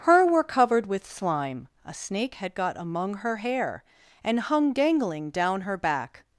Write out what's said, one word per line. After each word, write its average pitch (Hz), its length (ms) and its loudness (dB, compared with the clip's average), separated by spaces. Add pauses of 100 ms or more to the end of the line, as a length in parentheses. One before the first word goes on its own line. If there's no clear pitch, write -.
Her 359 200 8
were 330 180 4
covered 233 440 2
with 196 180 -4
slime, 143 600 -4 (180)
a 160 80 -12
snake 214 400 -6
had 185 220 -10
got 180 200 -2
among 175 420 -6
her 226 180 -4
hair, 214 480 -4 (400)
and 233 160 0
hung 294 340 2
dangling 247 560 0
down 185 320 -2
her 190 160 -6
back. 147 480 -4 (140)